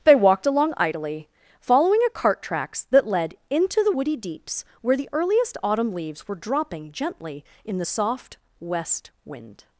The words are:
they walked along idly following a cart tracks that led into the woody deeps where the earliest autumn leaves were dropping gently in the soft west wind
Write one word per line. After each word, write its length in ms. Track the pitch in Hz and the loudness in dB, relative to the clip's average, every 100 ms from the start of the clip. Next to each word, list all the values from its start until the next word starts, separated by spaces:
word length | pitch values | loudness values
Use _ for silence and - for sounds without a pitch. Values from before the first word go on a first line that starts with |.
they 120 | - | 8
walked 300 | 277 196 190 | 8 8 4
along 280 | 285 277 311 - | 0 0 0 0
idly 500 | 165 160 151 156 156 _ _ _ | -4 -2 -8 -8 -12 _ _ _
following 400 | - 254 349 427 | 2 4 6 4
a 60 | 480 | 2
cart 300 | - - - | 2 0 0
tracks 420 | - 160 131 - - | -4 -6 -4 -8 2
that 160 | 262 220 | 2 4
led 260 | 185 165 - _ | -2 -2 -8 _
into 340 | 294 370 - | 0 0 0
the 80 | 415 | 0
woody 280 | 269 269 285 | 0 -2 -4
deeps 480 | 190 156 - - - _ | -8 -12 -6 -6 -6 _
where 160 | 233 262 | -2 -2
the 120 | 277 | -2
earliest 440 | 302 349 427 466 - | -4 0 0 0 -4
autumn 300 | 202 214 233 | -2 -2 -2
leaves 340 | 180 160 151 - | -4 -8 -10 -12
were 80 | |
dropping 560 | 185 208 277 214 160 156 | -10 -4 -4 -4 -10 -12
gently 540 | 147 214 - 160 147 _ _ | -8 -8 -8 -12 -12 _ _
in 140 | - 185 | -6 -4
the 60 | |
soft 560 | 175 - 214 254 - - _ _ | -2 -2 -2 -4 -10 -20 _ _
west 500 | 170 170 165 - - _ | -6 -4 -4 -6 -8 _
wind 420 | - 135 113 98 _ | -16 -16 -16 -20 _